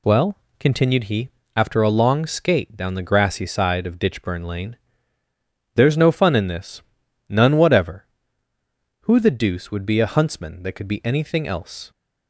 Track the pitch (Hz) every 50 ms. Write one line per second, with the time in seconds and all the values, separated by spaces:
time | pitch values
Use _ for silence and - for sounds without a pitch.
0 | _ 110 104 113 160 202 202 _ _ _ _ _ - 147 127 - 135 127 127 127
1 | 110 101 107 107 120 - _ _ _ _ _ 113 110 - - 113 110 107 107 110
2 | 117 123 135 151 160 156 - - _ - 180 139 - _ 110 98 92 92 92 92
3 | 90 - 101 101 101 95 - - 95 - - - 95 90 90 90 87 87 82 85
4 | - 95 - - _ 90 87 85 85 87 85 87 92 110 120 _ _ _ _ _
5 | _ _ _ _ _ _ _ _ _ _ _ _ _ _ _ - 127 151 151 160
6 | 165 165 151 - 196 180 143 113 98 92 85 87 - - - - _ _ _ _
7 | _ _ _ _ _ _ 98 107 117 131 151 151 165 165 135 101 87 - 95 98
8 | _ _ _ _ _ _ _ _ _ _ _ _ _ _ _ _ _ _ _ _
9 | _ - 226 247 214 220 139 110 117 101 92 92 - - 104 101 98 101 107 110
10 | 113 101 - 151 156 156 - - - 80 82 85 90 95 - - 107 95 104 -
11 | - 117 131 151 156 - - 160 151 139 95 82 - - - - - - _ _
12 | _ _ _ _ _